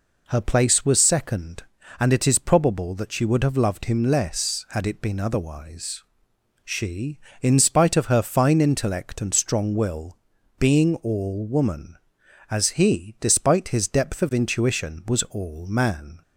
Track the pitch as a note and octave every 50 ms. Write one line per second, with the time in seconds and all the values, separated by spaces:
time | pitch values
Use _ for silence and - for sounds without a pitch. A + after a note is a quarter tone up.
0 | _ _ _ _ _ _ - A#2+ - - - F3+ E3+ - - - - C#3 C3 -
1 | - - E3+ D3 - - A#2 F#2+ E2 E2 E2+ - - _ _ _ _ - - -
2 | B2 B2+ C3 A#2+ - C#3 B2+ - _ - F3 E3+ D3+ C3+ G2+ F#2 F2+ F2 F#2+ F#2+
3 | G#2+ - - - A#2+ G#2+ A#2+ B2 B2 C3+ C3 C3+ A#2 G#2 F#2+ - - - A#2 A#2
4 | A#2 B2+ D3 C#3+ G#2+ D#2+ - - - - - - - _ - A2 F#2 G#2+ G#2 -
5 | - G#2+ G2 F#2+ G2 A2 A#2 G#2+ E2+ D#2+ D2+ D2 D2 D#2+ D#2+ D#2 - - - -
6 | _ _ _ _ _ _ _ _ _ _ _ _ _ - - - A2+ F#2 E2+ F#2+
7 | A#2 D3 D3+ - - - - - - B2+ C3 C#3 - - _ D#3 E3+ E3 - D#3+
8 | - - B2+ A#2 G#2 - - C3 B2+ C#3 D#3 D#3+ D3+ D3 C#3 - - G#2 F#2 F2+
9 | - - - - A2 F#2+ F2+ - - - A#2+ G#2+ G#2 G#2 G#2 G#2+ A2 G2 - D#2
10 | D#2+ F2 - _ _ _ _ _ _ _ _ _ C3+ C3 C#3+ D3+ D#3 E3 E3 -
11 | - A2+ A2 G2+ G2 G2 F#2+ G2+ G#2+ G#2+ A#2+ D3+ C#3+ G#2+ E2 C#2+ C#2 D#2 E2 _
12 | _ _ _ _ _ _ _ - - _ G#2+ G#2+ G2+ - - - F3+ G#3+ D#3 G2
13 | E2+ G#2 - _ - A2+ - - _ C3+ D#3+ F#3+ - - - A#2 G2+ - - C#3
14 | C3 - - - A2+ - B2 B2 A#2+ - - - A#2 B2+ - - - D#2 D#2+ E2
15 | F2 G#2+ B2 A#2+ - - - G#2+ F#2+ E2+ D2+ D#2+ F2 F#2+ G#2 A#2+ B2+ A#2 F2+ D2
16 | C#2 C#2+ D#2+ E2+ _ _ _